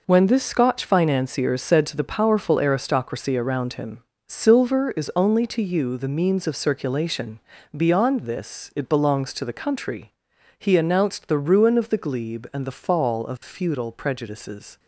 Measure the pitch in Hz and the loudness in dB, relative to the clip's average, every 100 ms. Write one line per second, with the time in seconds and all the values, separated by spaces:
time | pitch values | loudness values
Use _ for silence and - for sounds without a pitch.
0 | - 180 190 262 - - 247 - - 185 | 4 4 6 2 2 2 2 2 0 2
1 | 160 135 131 - 127 127 - 160 147 143 | 4 2 -2 -2 -2 -2 2 2 2 -4
2 | 131 - 220 214 - 151 143 135 - 135 | -6 0 2 2 2 2 2 0 0 -2
3 | - 131 - 127 120 131 123 - 117 117 | -2 -6 -2 -2 -2 -2 -4 -6 -10 -12
4 | _ _ _ - 220 240 247 262 269 160 | _ _ _ 0 6 6 6 0 -2 -4
5 | 147 180 196 220 233 - 196 175 127 127 | -2 0 2 2 0 -4 -2 -2 -2 -2
6 | 135 147 185 190 165 143 - 135 135 139 | -4 0 0 0 -2 -2 -2 -2 -2 -2
7 | 165 - 120 110 _ - _ 147 165 175 | -2 -4 -8 -12 _ -20 _ -2 2 4
8 | 247 269 117 117 - - - - 135 147 | 2 0 -4 -8 -8 -16 -8 -8 0 2
9 | 147 139 131 - 120 - 277 269 - 107 | 2 0 -2 -6 -8 -6 -6 -4 -6 -8
10 | - _ _ _ _ _ - 180 160 185 | -12 _ _ _ _ _ 2 4 4 2
11 | 208 - - 147 143 196 226 240 - 220 | 0 -4 -4 -2 4 4 6 2 0 -4
12 | 156 127 113 113 117 143 131 - - 175 | -2 -4 -6 -8 -8 -6 -8 -6 -2 0
13 | 131 113 113 123 - - 175 135 117 - | 0 -2 -6 -10 -12 -6 -4 -4 -6 -6
14 | 143 127 107 104 - 104 - - | -6 -6 -8 -10 -12 -14 -16 -20